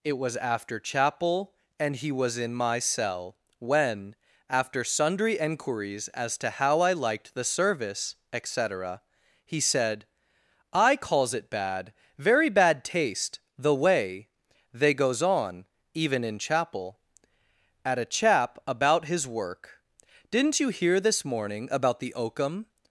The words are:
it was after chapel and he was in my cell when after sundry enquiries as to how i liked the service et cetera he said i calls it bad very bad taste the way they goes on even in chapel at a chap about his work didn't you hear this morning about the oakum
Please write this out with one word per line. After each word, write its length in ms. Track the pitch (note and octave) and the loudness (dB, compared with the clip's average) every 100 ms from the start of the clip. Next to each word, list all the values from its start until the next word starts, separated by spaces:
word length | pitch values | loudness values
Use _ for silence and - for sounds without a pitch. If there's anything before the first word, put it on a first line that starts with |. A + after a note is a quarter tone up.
it 140 | D3+ C3+ | -4 -4
was 200 | B2+ A#2 | -4 -4
after 420 | B2 A#2 - A2+ | -2 -4 -4 -10
chapel 720 | - C#3 C#3 - F3 F3+ G3 _ _ _ | -4 0 0 2 -2 -2 -4 _ _ _
and 160 | D3 | -4
he 160 | C3 D3+ | -2 -4
was 260 | C3 B2 A#2 | 0 0 -2
in 180 | A#2 | -4
my 240 | A#2+ A#2+ A#2 | -2 -2 0
cell 560 | - - G#2 F#2 F2+ _ _ _ | -2 0 -2 -2 -8 _ _ _
when 560 | A#2+ D3 C3+ G2+ G2 - _ _ _ | 0 2 2 -2 -10 -18 _ _ _
after 340 | C3 C3 C3 | -2 0 -2
sundry 540 | A#2 - D3+ F#3+ A3+ G#3+ | -2 0 2 2 -2 0
enquiries 720 | D#3 D#3 - A2+ G2+ G2+ - | -2 -2 -4 -4 -4 -8 -10
as 280 | - A#2+ - | -6 -6 -4
to 120 | A#2+ | -4
how 280 | - C#3 D#3 | 0 2 4
i 140 | F3+ | 2
liked 420 | F3 A#2+ A2 - | 2 -2 -2 -6
the 80 | - | -6
service 720 | A#2+ - F#3+ E3 G#2+ G2+ - - _ | -4 0 0 0 -6 -6 -8 -10 _
et 140 | A#2+ - | -8 -6
cetera 560 | - A2 F#2+ F#2 F#2 _ _ _ _ | -4 -4 -4 -6 -10 _ _ _ _
he 140 | _ D#3+ | _ -2
said 480 | - C#3 A2+ G#2+ - _ _ _ _ _ _ | 0 2 0 -2 -10 _ _ _ _ _ _
i 220 | F3+ A#3 | 4 4
calls 400 | C#4+ - D3+ B2 | 4 2 2 2
it 160 | A#2+ - | -2 -4
bad 420 | G#2+ F#2+ F#2+ F#2 _ _ - | -6 -4 -6 -8 _ _ -2
very 320 | D3 C4 D#4+ | 4 4 4
bad 340 | G3 F3+ C#3+ | 6 6 4
taste 580 | - F3 C3+ F#2 - - _ - | -2 -2 -2 -2 -8 -10 _ -2
the 160 | C#3+ | 2
way 540 | C#3 E3+ E3+ G2 F#2 A2 _ _ _ _ | 4 4 2 0 -8 -14 _ _ _ _
they 220 | A#2 D3 | 2 2
goes 260 | C#3+ C3+ A#2+ | 4 2 2
on 460 | F3 F3+ G2+ F2+ F#2 _ _ | 2 2 0 -8 -18 _ _
even 300 | D#3+ D#3 C3 | -4 -2 0
in 160 | A2+ G#2+ | -2 -6
chapel 580 | - D#3+ E3 G2 F#2 G#2 _ _ _ _ _ _ _ _ | -2 -2 -2 -6 -10 -14 _ _ _ _ _ _ _ _
at 140 | C3 B2 | -4 -2
a 60 | |
chap 520 | A2+ - A3 F3 B2 - | -2 2 4 4 2 -6
about 400 | - A#2+ C#3 E3 | -10 2 4 4
his 220 | D#3 F3 C3+ | 2 -4 -2
work 560 | A2+ F2+ F2+ - - _ _ _ _ _ | -4 -4 -8 -16 -20 _ _ _ _ _
didn't 280 | A3+ D4 C#4+ | 2 2 2
you 100 | C#4 | -2
hear 300 | - E3+ F#3+ | 2 2 4
this 240 | G#3 G#3+ | 2 0
morning 460 | C#3+ A#2 G#2 G#2 B2+ | -2 -4 -4 -6 -4
about 280 | C#3 B2+ A#2+ | 0 2 0
the 120 | B2+ - | -6 -4
oakum 480 | A2+ - C#3 F3+ A3 _ _ | -6 -2 -4 -4 -12 _ _